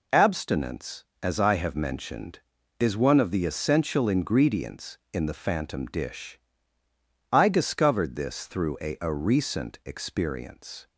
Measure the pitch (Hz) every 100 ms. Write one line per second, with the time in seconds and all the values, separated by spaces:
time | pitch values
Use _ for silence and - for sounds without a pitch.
0 | _ 147 208 180 - 85 64 62 - -
1 | _ _ 92 87 101 92 82 76 71 65
2 | - 58 53 - _ _ _ _ 117 101
3 | 131 147 101 95 85 - - 151 151 147
4 | 117 92 82 117 147 104 58 50 - -
5 | _ 92 78 76 - 82 78 71 65 87
6 | 65 - - - _ _ _ _ _ _
7 | _ _ _ 135 202 175 - - 151 110
8 | 80 64 69 - - 95 80 69 78 73
9 | 85 73 80 135 - - 60 - - -
10 | - - 80 65 64 - - - -